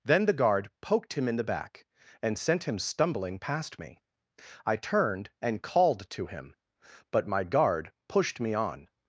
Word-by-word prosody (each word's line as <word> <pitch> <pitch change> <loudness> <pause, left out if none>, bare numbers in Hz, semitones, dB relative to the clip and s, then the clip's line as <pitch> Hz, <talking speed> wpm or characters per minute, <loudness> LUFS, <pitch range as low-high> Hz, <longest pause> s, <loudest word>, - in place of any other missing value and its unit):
Then 200 - +5
the 205 - +5
guard 100 - +3
poked 215 +2 0
him 140 -5 -1
in 115 - 0
the 120 - 0
back - - -6 0.4
and 110 -1 -1
sent 165 +6 +1
him 110 - -3
stumbling 95 - 0
past 145 +9 -5
me. - - -15 0.6
I 110 0 +3
turned 110 - 0
and 115 -3 -1
called 150 - +3
to - - -6
him, - - -13 0.6
but - - +2
my 95 -1 0
guard 85 - +2 0.2
pushed 195 -9 +1
me 110 -2 -1
on. 110 +1 -3
115 Hz, 170 wpm, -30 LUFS, 100-165 Hz, 0.6 s, Then